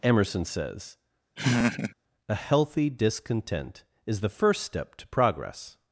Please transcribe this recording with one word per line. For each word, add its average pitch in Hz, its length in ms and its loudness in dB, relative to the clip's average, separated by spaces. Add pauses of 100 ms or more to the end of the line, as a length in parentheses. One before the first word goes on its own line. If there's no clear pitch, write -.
Emerson 104 400 4
says, 71 540 -8 (1300)
"A 107 60 0
healthy 147 560 0
discontent 110 960 -2 (200)
is 107 160 -2
the 104 100 -2
first - 360 0
step - 320 -8
to - 100 -20
progress." 76 720 -2 (140)